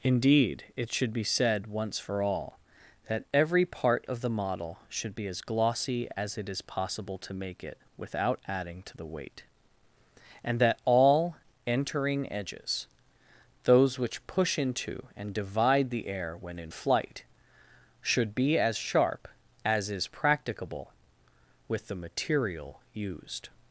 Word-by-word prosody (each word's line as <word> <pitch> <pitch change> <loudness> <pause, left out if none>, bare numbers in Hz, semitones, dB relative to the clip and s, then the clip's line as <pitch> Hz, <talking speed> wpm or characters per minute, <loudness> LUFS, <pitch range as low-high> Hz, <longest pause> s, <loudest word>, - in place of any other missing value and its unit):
Indeed, 130 -1 +5
it 120 -1 -4
should 125 -4 0
be 115 -2 -2
said 110 -2 +2
once 110 -1 -3
for 100 +1 -3
all 100 -1 -2 0.5
that 110 0 -2
every 165 +5 +5
part 120 -8 +1
of 125 -2 -5
the 125 - -1
model 95 -6 -4
should 110 -3 -4
be 105 -1 -6
as 90 -1 -5
glossy 115 +2 0
as 105 +2 -4
it 105 -2 -6
is 95 -2 -4
possible 95 0 -5
to 95 - -10
make 95 -1 -8
it - - -10 0.2
without - - -1
adding 90 -1 -6
to - - -14
the 80 - -11
weight, 75 -2 -11 1.0
and 120 0 -1
that 120 -2 +5
all 140 +7 +7 0.3
"entering 140 +2 0
edges" 100 -4 -4 0.8
(those 130 +1 +7
which 120 -2 -3
push 185 -3 +1
into 130 -2 -2
and 100 0 -7
divide 115 +6 +3
the 120 -3 -4
air 85 -4 -5
when 85 0 -10
in 80 -1 -11
flight) - - 0 0.8
should 110 -4 +2
be 140 +5 +3
as 115 -2 +2
sharp - - +1 0.4
as 105 -2 +2
is 100 -3 -2
practicable 150 0 -1 0.7
with 110 -1 -4
the 100 - -6
material 95 - -2
used. 100 -6 -7
110 Hz, 145 wpm, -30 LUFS, 95-130 Hz, 1.0 s, all